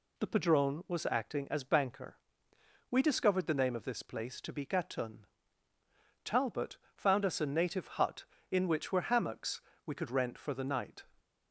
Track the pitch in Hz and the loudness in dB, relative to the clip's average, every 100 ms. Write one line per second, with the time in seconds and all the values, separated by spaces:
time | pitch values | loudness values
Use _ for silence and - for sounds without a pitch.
0 | _ _ 202 - 170 147 139 147 - 175 | _ _ -2 0 4 4 4 -2 -4 -4
1 | - 117 - 143 139 151 131 156 135 - | 0 -2 -2 -6 -2 -6 2 2 2 -6
2 | - - _ _ _ _ _ _ _ 247 | -14 -14 _ _ _ _ _ _ _ 2
3 | 302 - 208 185 165 143 131 120 113 120 | 2 4 4 4 0 2 2 0 -6 -8
4 | - 120 117 - - 131 139 185 - - | -8 -6 -6 -8 -8 -8 -2 -2 -2 -6
5 | 113 110 104 _ _ _ _ _ _ _ | -6 -8 -20 _ _ _ _ _ _ _
6 | _ _ - 240 262 - 123 - _ _ | _ _ -2 0 0 -2 -6 -8 _ _
7 | 202 202 190 - 147 151 175 185 - - | 2 4 0 -2 0 0 0 -2 -6 0
8 | 113 - - _ _ 185 185 156 - 185 | 0 0 -20 _ _ 0 2 0 0 -2
9 | - 240 151 - - - _ _ - 143 | 2 0 0 -6 -8 -10 _ _ -10 -6
10 | 135 131 123 - - 127 131 135 107 - | -2 0 0 -4 -6 -4 -2 -2 -4 -12
11 | - _ _ _ _ | -20 _ _ _ _